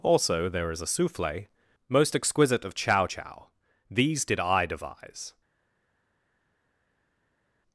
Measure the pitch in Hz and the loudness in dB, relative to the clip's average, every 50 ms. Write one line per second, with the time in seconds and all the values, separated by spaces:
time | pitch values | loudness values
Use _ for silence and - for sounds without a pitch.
0 | - 170 170 - - - 95 82 85 95 87 87 85 82 82 80 82 - - - | 4 4 4 4 4 2 0 0 0 -2 -2 -2 -2 -2 -4 -6 -4 -4 0 0
1 | 175 175 - - 87 78 76 92 104 _ _ _ _ _ _ _ _ _ 127 139 | 0 -2 -2 -4 -4 -4 -4 -8 -12 _ _ _ _ _ _ _ _ _ 2 2
2 | 151 - - 139 - - - 147 147 127 127 110 - 95 - - - 117 104 98 | 4 4 0 -2 -2 -2 2 2 4 4 4 -2 -2 -6 -8 -4 0 2 4 4
3 | 92 87 - - - - - - - _ _ _ _ _ _ _ _ _ 95 - | 2 0 -2 -10 -12 -14 -16 -18 -20 _ _ _ _ _ _ _ _ _ 0 0
4 | 127 151 160 139 - - 107 90 87 87 95 92 87 80 82 76 73 69 - _ | 2 2 0 -2 -2 -2 -2 0 2 2 2 2 2 0 -4 -8 -8 -14 -14 _
5 | - - _ - - - _ _ _ _ _ _ _ _ _ _ _ _ _ _ | -20 -20 _ -16 -16 -16 _ _ _ _ _ _ _ _ _ _ _ _ _ _
6 | _ _ _ _ _ _ _ _ _ _ _ _ _ _ _ _ _ _ _ _ | _ _ _ _ _ _ _ _ _ _ _ _ _ _ _ _ _ _ _ _
7 | _ _ _ _ _ _ _ _ _ _ _ _ _ _ | _ _ _ _ _ _ _ _ _ _ _ _ _ _